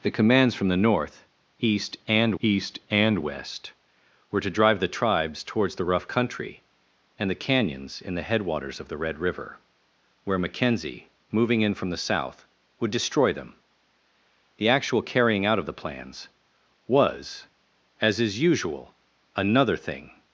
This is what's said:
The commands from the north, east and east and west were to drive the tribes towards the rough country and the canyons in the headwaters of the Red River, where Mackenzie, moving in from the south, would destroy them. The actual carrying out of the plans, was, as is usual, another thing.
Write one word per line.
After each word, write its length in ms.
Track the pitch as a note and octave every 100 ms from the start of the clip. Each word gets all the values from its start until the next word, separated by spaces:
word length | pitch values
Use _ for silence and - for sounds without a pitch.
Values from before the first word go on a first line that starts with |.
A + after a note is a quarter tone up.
The 100 | G#2
commands 440 | - A2 C3 C3
from 140 | - F#2+
the 80 | F2+
north, 480 | A2+ F#2 D2+ - _ _ _ _
east 380 | A2+ G#2 - - -
and 280 | A2 A#2 -
east 400 | G#2+ G2 - - _
and 300 | G#2 A2 G2
west 540 | D2 C#2 - - - _ _ _ _ _ _
were 100 | G2+
to 100 | F#2+
drive 300 | F2+ A2 G2
the 80 | F#2
tribes 540 | - A#2 F2+ D#2+ D#2
towards 340 | - A2 F#2+ -
the 80 |
rough 220 | F2 F2+ -
country 560 | B2+ A#2+ - - - _ _ _ _ _ _
and 120 | G2+
the 100 | F2+
canyons 640 | - C3 G2 C2+ C2+ -
in 100 | -
the 140 | F2 F#2
headwaters 500 | A2+ F#2 D2+ C2+ -
of 80 | -
the 100 | D2+
Red 200 | D#2+ D2+
River, 420 | F2 - A1 - _ _ _ _ _ _
where 120 | - F#2+
Mackenzie, 720 | F2 - B2 A2+ D2 B1 - _ _
moving 320 | G#2+ A#2 A#2
in 100 | G#2+
from 160 | G2 F#2
the 80 | E2+
south, 500 | - F#2+ C2 - _ _ _ _
would 100 | A#2
destroy 420 | A#2 - D3+ A#2
them. 220 | C#2+ B1+ _ _ _ _ _ _ _ _ _ _ _
The 100 | G#2+
actual 320 | C3+ - A#2
carrying 460 | - B2+ A#2 G#2 G2+
out 120 | G#2+
of 60 |
the 80 | D2
plans, 560 | - D#2+ C2+ B1+ B1 - _ _ _ _ _ -
was, 600 | C3+ G2 B1+ - - - _ _ _ _ _
as 220 | A2 G2+
is 200 | A2+ G2
usual, 540 | E3+ C#3+ F2 C#2+ B1 _ _ _ _
another 420 | - G2 B2 A#2+ D#2+
thing. 440 | - C#2 C2 _ _